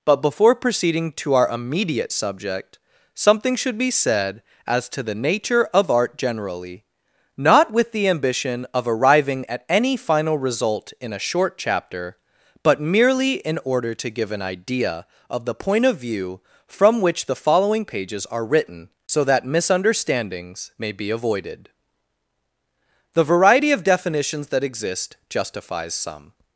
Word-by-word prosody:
But 145 -2 +4
before 205 - +5
proceeding 170 -10 -1
to 140 0 -3
our 125 -1 +5
immediate 145 - -3
subject 95 -1 -5 0.4
something 220 +5 +3
should 250 -2 -2
be 255 +1 0
said 105 - +1 0.2
as 125 +1 -1
to 135 +2 -7
the 110 -3 -5
nature 205 - +1
of 195 +1 +4
art 120 0 +1
generally, 95 -6 -6 0.5
not 160 - +6
with 230 +1 0
the 210 -3 0
ambition 130 -7 -1
of 125 -1 -2
arriving 130 +3 +3
at 125 +1 -8
any 245 +9 +2
final 155 -5 0
result 120 -5 -3
in 120 -4 -9
a 100 - -7
short 180 - -1
chapter, 90 0 -4 0.5
but - - +4
merely 250 - +3
in 155 +2 -4
order 125 -3 -2
to 120 - -6
give 110 -2 -5
an 105 -2 -6
idea 95 0 -4 0.2
of 120 -1 -6
the 120 -2 -4
point 205 - 0
of 260 -2 +3
view 95 -7 -7 0.3
from 215 +3 +4
which 170 -2 0
the 130 - -3
following 200 - +2
pages 100 - -7
are 115 0 -5
written, 90 - -1 0.2
so 150 -2 +1
that 130 -2 +2
misunderstandings 150 - -1
may 110 -1 -5
be 105 0 -8
avoided. 110 -3 -5 1.4
The 165 - +5
variety 195 - +6
of 280 - +2
definitions 155 -6 0
that 135 - -1
exist 110 -8 -6
justifies 85 0 -6
some 75 -3 -8
135 Hz, 150 wpm, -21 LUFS, -, 1.4 s, not